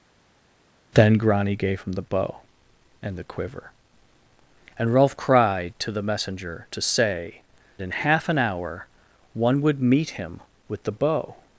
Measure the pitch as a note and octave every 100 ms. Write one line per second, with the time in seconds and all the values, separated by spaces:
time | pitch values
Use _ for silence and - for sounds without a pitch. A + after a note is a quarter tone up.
0 | _ _ _ _ _ _ _ _ _ -
1 | G#2+ A2 A2 G2+ G2+ G2+ F#2+ G2 - F#2+
2 | F2 F#2+ - - _ _ _ _ _ _
3 | G#2+ F2+ F2+ - F2+ - - _ _ _
4 | _ _ _ _ _ _ - - A#2 B2
5 | C#3 - - B2+ A2 F#2+ F2 - - G#2+
6 | G2+ G#2 - F#2 F2+ E2 - - - -
7 | A2 F2 F2 - _ _ _ - F#2 -
8 | D3 D#3+ - D#3 A#2 F2+ F2 F2 - _
9 | _ _ _ A2 A#2 C#3 D3+ C#3+ B2 C3+
10 | D#3+ - E2 F2+ - _ _ G#2+ - G#2+
11 | D3 D3+ - - _